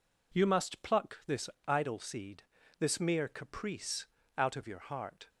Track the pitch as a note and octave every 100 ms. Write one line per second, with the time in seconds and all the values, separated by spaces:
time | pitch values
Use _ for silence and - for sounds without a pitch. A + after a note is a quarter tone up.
0 | _ _ _ F3 G3 F#3+ - - - G#3+
1 | - - - C3 - - - C#3+ C#3+ A2
2 | - A#2+ G2 G2 _ _ - _ D3+ -
3 | E3+ E3 C#3 - - - - - - -
4 | - _ _ - C3 C#3 A2+ F2+ - C#3
5 | G2 _ - _